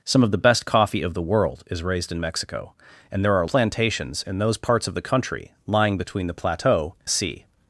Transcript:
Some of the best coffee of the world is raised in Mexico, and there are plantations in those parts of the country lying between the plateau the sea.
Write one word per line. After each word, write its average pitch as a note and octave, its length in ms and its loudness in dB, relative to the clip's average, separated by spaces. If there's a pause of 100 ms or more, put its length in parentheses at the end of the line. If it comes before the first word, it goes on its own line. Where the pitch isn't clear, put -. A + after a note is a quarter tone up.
Some C3 200 4
of A2 80 4
the G2+ 60 0
best A#2 280 4
coffee G#2+ 360 2
of E2+ 120 -4
the F2 80 -4
world F2 460 0
is E2 160 -6
raised F2+ 280 -4
in E2+ 80 -4
Mexico, - 540 -8 (380)
and G2 120 -2
there G2+ 120 4
are F2+ 100 4
plantations A2 800 0
in G2 140 -6
those A2 200 0
parts A#2 300 0
of F#2+ 60 -8
the - 80 -4
country - 520 -4 (120)
lying G#2 300 2
between F2+ 320 -4
the E2+ 60 -4
plateau F2 720 0
the - 60 -8
sea. - 380 -4 (220)